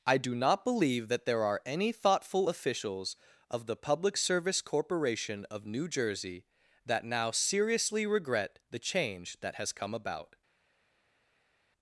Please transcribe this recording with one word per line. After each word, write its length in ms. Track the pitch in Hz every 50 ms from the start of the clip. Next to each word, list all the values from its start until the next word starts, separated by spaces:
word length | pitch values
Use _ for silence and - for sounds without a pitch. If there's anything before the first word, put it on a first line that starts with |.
| _
I 120 | 127 135
do 160 | 135 127 127 120
not 300 | 120 127 139 185 202 -
believe 440 | 247 247 233 170 135 123 120 113 107
that 160 | 120 120 _
there 180 | 131 120 113 107
are 180 | 104 104 - _
any 260 | 123 139 175 202 233
thoughtful 580 | 226 - - 202 190 - - - - 190 190
officials 720 | - - - - 139 120 - - 107 95 95 95 - - _ - - - _ _ _
of 160 | - 120 117
the 100 | 113 110
Public 400 | - - 147 147 160 180 202 -
Service 460 | - - - 180 180 165 190 - -
Corporation 840 | - - - 147 151 - 180 170 147 123 113 - - - 107 101 101 -
of 160 | 107 104 104
New 220 | 107 107 127 165 175
Jersey 560 | - 139 120 107 98 - - 92 90 87 _ _ _ _ _ _ _ _ _
that 180 | - 117 107 -
now 260 | 117 120 117 113 113
seriously 760 | 110 - - - 190 202 208 220 226 226 - - 214 220 214
regret 520 | 208 208 214 165 135 120 107 95 - _ - _ _
the 80 | - 120
change 640 | - - - 185 156 113 95 90 87 - - _
that 160 | - 95 -
has 160 | - 107 -
come 220 | - - 101 101 110
about. 420 | 113 104 107 85 78 85 _ - _ _ _ _ _ _ _ _ _ _ _ _ _ _ _ _ _ _ _ _ _ _ _ _ _ _ _ _ _